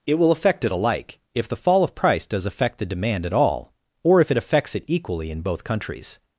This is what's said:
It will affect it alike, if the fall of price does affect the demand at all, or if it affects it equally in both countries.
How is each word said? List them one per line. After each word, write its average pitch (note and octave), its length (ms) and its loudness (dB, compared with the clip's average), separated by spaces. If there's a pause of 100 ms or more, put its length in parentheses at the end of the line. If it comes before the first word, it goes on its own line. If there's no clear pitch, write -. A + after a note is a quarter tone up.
It D3 80 2
will E3 160 4
affect E3+ 340 0
it G#2 60 0
alike, F#2+ 480 -4 (160)
if A#2 120 -2
the - 80 -4
fall F#3 280 2
of - 120 -4
price A#2+ 300 0
does F#2+ 200 -4
affect - 340 -4
the G#2 60 -4
demand F#2+ 400 -4
at F2 80 -4
all, G2+ 400 0 (300)
or F3+ 180 6
if D3+ 120 4
it A2+ 60 2
affects - 380 0
it - 120 -4
equally F2+ 440 -4
in D#2+ 100 -8
both F2+ 220 -4
countries. - 560 -6 (180)